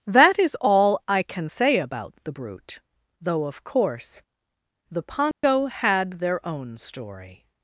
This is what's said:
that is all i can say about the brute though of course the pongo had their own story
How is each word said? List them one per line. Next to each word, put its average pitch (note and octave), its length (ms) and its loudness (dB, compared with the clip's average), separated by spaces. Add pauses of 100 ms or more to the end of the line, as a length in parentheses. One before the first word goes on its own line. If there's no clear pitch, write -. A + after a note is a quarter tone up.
that C#4 320 6
is F4+ 200 2
all G3+ 480 4
i G3 140 2
can E3+ 260 -6
say B3 320 2
about C3 360 -6 (100)
the D#3 80 -8
brute B2 520 -12 (400)
though E3 240 -2
of - 180 -10
course E3 600 -2 (680)
the E3 120 -6
pongo C#4 640 0
had F#3+ 520 -2
their F3 260 -4
own C3 320 -8
story F#2+ 680 -14 (180)